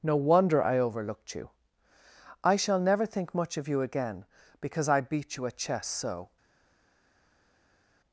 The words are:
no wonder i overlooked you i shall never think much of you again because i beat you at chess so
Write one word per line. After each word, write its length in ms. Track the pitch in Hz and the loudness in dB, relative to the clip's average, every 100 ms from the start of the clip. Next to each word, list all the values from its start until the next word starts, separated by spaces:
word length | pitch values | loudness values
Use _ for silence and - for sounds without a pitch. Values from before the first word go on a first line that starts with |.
no 120 | 156 | 2
wonder 480 | 151 139 175 190 151 | 2 6 6 6 4
i 160 | 95 127 | 4 2
overlooked 560 | 123 110 107 107 - | 2 -2 -6 -8 -10
you 160 | 78 - _ _ _ _ _ - - - - | -12 -12 _ _ _ _ _ -20 -20 -20 -2
i 120 | 175 | 0
shall 240 | 196 - 190 | 2 2 2
never 260 | 180 202 | 2 2
think 300 | 220 202 175 | 0 -4 -4
much 200 | 175 170 - | -4 -4 -6
of 100 | 143 | -4
you 140 | 139 | -2
again 440 | 131 139 120 95 - _ - _ | -2 -4 -4 -8 -14 _ -20 _
because 300 | 143 170 147 | -6 -4 2
i 120 | 139 | 0
beat 360 | 127 151 139 - | 0 -6 -6 -6
you 80 | |
at 120 | 123 - | -8 -6
chess 300 | - 120 - | -6 -6 -6
so 440 | - 120 90 90 _ _ _ _ _ _ _ _ _ _ _ _ _ _ _ _ _ _ | -6 -6 -8 -10 _ _ _ _ _ _ _ _ _ _ _ _ _ _ _ _ _ _